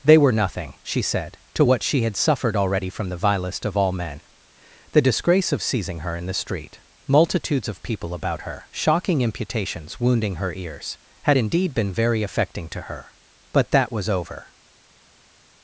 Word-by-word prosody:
They 155 +3 +10
were 145 -4 +6
nothing, 90 - -2
she - - -2
said, - - -2 0.2
to - - +5
what 125 -3 +5
she 135 -5 +2
had 115 -3 -1
suffered 125 - +2
already 95 -1 +1
from 95 0 -5
the 90 - -5
vilest 95 -1 0
of 105 -1 -3
all 95 -2 +3
men. 85 -6 -6 0.7
The 150 - +7
disgrace 175 - +3
of - - 0
seizing 95 - -2
her 85 +1 -4
in 85 +1 -7
the 95 - -3
street; - - -5 0.3
multitudes 150 -2 +3
of 105 -4 -7
people 95 -7 -5
about 85 - -4
her; - - -10
shocking 160 0 +2
imputations 105 -8 -3
wounding 115 -6 +2
her 90 +1 -3
ears; 85 -6 -8 0.3
had 145 -2 +5
indeed 150 - +1
been 105 -5 0
very 115 +2 +1
affecting 95 -5 -3
to - - -7
her. - - -12 0.4
But - - +2
that 110 - +4
was 110 -4 -3
over. 95 -5 -4
105 Hz, 175 wpm, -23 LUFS, 90-130 Hz, 0.7 s, They